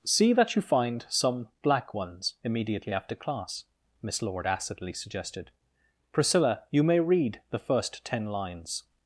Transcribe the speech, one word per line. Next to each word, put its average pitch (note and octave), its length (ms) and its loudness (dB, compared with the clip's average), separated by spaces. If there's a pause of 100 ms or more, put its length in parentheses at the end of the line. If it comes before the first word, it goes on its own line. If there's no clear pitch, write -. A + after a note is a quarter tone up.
"See A#3 280 4
that A#3 220 4
you G#3 60 4
find A#2+ 480 0
some B2 400 0 (120)
black C#3 340 0
ones F2+ 500 -6
immediately G#2+ 520 -2
after - 220 -4
class," - 500 -8 (380)
Miss G#2 180 -6
Lord F#2 260 -4
acidly F#2 460 -4
suggested. - 580 -10 (640)
"Priscilla, D3 580 2
you D3 120 4
may E3+ 160 6
read E3 420 2 (100)
the A#2 80 -4
first - 460 -2
ten A2 220 -4
lines." F#2 580 -6 (200)